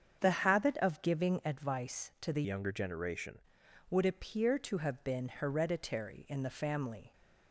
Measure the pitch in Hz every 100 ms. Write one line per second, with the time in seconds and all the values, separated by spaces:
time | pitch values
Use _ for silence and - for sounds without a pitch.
0 | _ _ 190 170 190 202 277 - 190 151
1 | 170 160 180 185 156 139 139 131 123 -
2 | - _ - 147 147 98 98 98 95 82
3 | 87 82 - - _ _ - - - 180
4 | 185 185 - 214 226 277 - 185 151 131
5 | 131 127 123 - 143 143 165 170 - 117
6 | 104 - - 143 131 - 147 147 131 107
7 | - _ - _ _